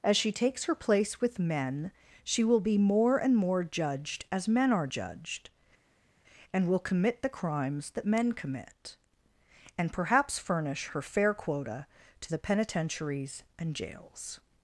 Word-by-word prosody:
As 205 0 +5
she 215 +1 +3
takes 250 +5 0
her 330 - +1
place 210 -4 +1
with 240 -2 0
men 155 -1 -2 0.3
she 235 - +2
will 235 +1 +6
be 215 0 +1
more 215 +6 +5
and 260 -3 +4
more 185 -2 +2
judged 150 -4 -4
as 190 +1 -2
men 250 +4 +5
are 175 -11 +2
judged, 95 -9 -7 1.0
and 185 -1 +2
will 185 +1 +3
commit 200 +7 +1
the 270 - 0
crimes 145 - -4
that - - -7
men 225 +3 +3
commit, 135 - -9 0.8
and 170 -2 -1
perhaps 250 +10 +3
furnish 155 -6 -2
her 150 -3 -5
fair 205 +6 +2
quota 145 -7 -5 0.4
to - - -10
the 160 - -2
penitentiaries 160 -9 -2 0.2
and 165 -3 -4
jails. - - -10
185 Hz, 150 wpm, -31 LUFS, 150-220 Hz, 1.0 s, will